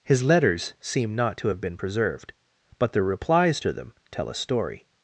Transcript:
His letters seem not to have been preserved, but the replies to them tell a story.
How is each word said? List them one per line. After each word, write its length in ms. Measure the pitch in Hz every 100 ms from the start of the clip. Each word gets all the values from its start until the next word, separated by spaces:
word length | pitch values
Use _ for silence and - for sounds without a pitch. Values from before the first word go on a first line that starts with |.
His 200 | - 131
letters 500 | 131 170 127 87 - _
seem 360 | - - 110
not 220 | 110 120 -
to 120 | 113
have 120 | 92
been 180 | 98
preserved, 580 | 87 98 104 104 71 - _ _ _ _ _
but 140 | 117
the 100 | 107
replies 580 | 95 95 - 165 180 147
to 140 | 98
them 220 | 67 - _ _
tell 180 | - -
a 60 |
story. 520 | - - 123 82 52 _ _